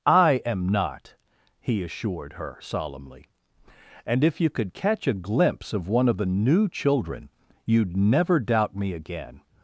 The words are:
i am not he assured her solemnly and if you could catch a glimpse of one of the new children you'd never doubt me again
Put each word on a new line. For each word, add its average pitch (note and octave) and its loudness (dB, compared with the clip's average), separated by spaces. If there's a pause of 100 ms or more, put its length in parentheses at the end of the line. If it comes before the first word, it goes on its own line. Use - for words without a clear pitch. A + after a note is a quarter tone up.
i D#3 4
am F#2+ 0
not F#2 -2 (440)
he G#2+ -2
assured E2 -6
her D2 -10
solemnly C#2 -8 (760)
and B2+ 0
if D#3+ 0
you D#3+ 2
could G#2 -4
catch - -2
a C3 0
glimpse G#2 0
of F2+ -4
one B2 2
of A2+ 2
the G2+ -2
new A#2+ 2
children D#2+ -2 (360)
you'd G#2+ 2
never C#3+ 4
doubt A2 0
me G2 -4
again D#2 -10 (220)